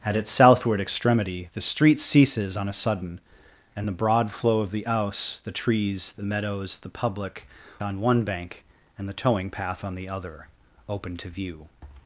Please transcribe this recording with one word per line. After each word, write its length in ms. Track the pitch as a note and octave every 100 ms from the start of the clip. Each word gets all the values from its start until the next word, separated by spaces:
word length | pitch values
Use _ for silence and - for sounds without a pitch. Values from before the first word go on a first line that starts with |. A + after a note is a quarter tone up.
At 120 | G#2+
its 160 | G#2 G#2+
southward 500 | - B2+ A#2+ A#2+ G2+
extremity 680 | F#2+ - A#2+ A#2 F#2+ F2+ F2
the 80 | -
street 380 | - - D3+ D3+
ceases 580 | - D3 C3+ - G2 G2+
on 100 | G2
a 60 |
sudden, 460 | - A2+ G2+ F2+ F2 _ - - _ _
and 120 | - G2+
the 120 | F2
broad 340 | A2 A2+ G#2+
flow 300 | - A#2 A2
of 100 | G2+
the 160 | G#2+ A2+
Ouse, 520 | A2+ G2+ - - -
the 80 | -
trees, 640 | - - A2+ G2+ G2 - -
the 80 |
meadows, 540 | G2+ G#2 G#2 G2+ G2 -
the 120 | F#2+
public 560 | - A#2+ G2+ G2 - - - - -
on 160 | G2+ G2
one 240 | A#2 A#2+
bank 400 | G2+ F2+ F2 - _ _ _ -
and 120 | G2
the 40 |
towing 380 | - C3 G#2 F#2+
path 320 | - F#2 F2+
on 140 | G2 F#2
the 120 | F#2+
other, 380 | F#2+ F2+ D#2+ - _ _ _ -
open 280 | G2+ F#2 F2
to 120 | F#2
view. 380 | F2 F#2 D#2+ D2+ _ - -